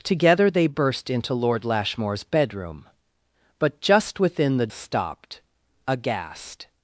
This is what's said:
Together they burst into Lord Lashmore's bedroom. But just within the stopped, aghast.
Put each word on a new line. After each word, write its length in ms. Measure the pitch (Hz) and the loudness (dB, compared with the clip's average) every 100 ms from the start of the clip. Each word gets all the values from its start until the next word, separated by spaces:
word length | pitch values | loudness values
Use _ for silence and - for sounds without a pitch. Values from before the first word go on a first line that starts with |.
Together 460 | - 180 165 175 202 | -2 2 4 6 4
they 180 | 175 165 | 4 0
burst 420 | 143 135 123 - | 2 0 0 -4
into 240 | 127 - | -4 -2
Lord 300 | 127 120 117 | 0 0 0
Lashmore's 600 | 113 110 101 - 104 104 | 0 -2 -2 -4 -4 -4
bedroom. 640 | - 160 135 101 87 76 - _ _ _ _ _ _ _ | 0 0 0 -4 -12 -14 -20 _ _ _ _ _ _ _
But 220 | 151 - | -2 -2
just 380 | - 202 - - | 4 4 2 -2
within 380 | 180 170 139 131 | -2 2 0 2
the 100 | 113 | -2
stopped, 680 | - - 113 87 - - - _ _ _ _ - | -6 -6 -4 -4 -10 -18 -20 _ _ _ _ -6
aghast. 800 | 131 123 104 80 - - - - _ | -4 -2 -4 -8 -14 -18 -20 -20 _